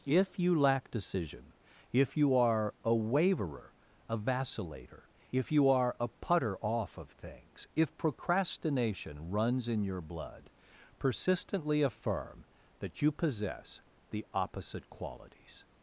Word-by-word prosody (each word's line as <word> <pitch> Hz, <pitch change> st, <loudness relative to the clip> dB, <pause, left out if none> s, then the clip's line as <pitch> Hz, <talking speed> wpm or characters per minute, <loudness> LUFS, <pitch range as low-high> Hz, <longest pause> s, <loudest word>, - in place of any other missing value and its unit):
If 185 Hz, +7 st, +3 dB
you 175 Hz, -2 st, +4 dB
lack 135 Hz, -2 st, +4 dB
decision, 95 Hz, -7 st, -5 dB, 0.4 s
if 135 Hz, +4 st, +3 dB
you 145 Hz, -3 st, +5 dB
are 115 Hz, -4 st, +4 dB
a 115 Hz, 0 st, +4 dB
waverer, 115 Hz, -, +1 dB, 0.3 s
a 115 Hz, -, 0 dB
vacillator, 105 Hz, -, -4 dB, 0.3 s
if 130 Hz, +2 st, 0 dB
you 145 Hz, -3 st, +6 dB
are 125 Hz, -2 st, +3 dB
a 120 Hz, -, 0 dB
putter 120 Hz, -, 0 dB
off 110 Hz, 0 st, -2 dB
of -, -, -11 dB
things, -, -, -14 dB
if 160 Hz, -2 st, +2 dB
procrastination 130 Hz, -, -1 dB
runs 115 Hz, +4 st, +1 dB
in 110 Hz, -3 st, +1 dB
your 95 Hz, -2 st, -3 dB
blood, 80 Hz, +1 st, -10 dB, 0.5 s
persistently 150 Hz, +2 st, +1 dB
affirm 135 Hz, -7 st, -2 dB, 0.4 s
that -, -, -7 dB
you 150 Hz, +1 st, +5 dB
possess 120 Hz, -, -3 dB, 0.3 s
the 105 Hz, 0 st, -5 dB
opposite -, -, -4 dB
qualities. -, -, -12 dB
125 Hz, 125 wpm, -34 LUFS, 105-150 Hz, 0.5 s, you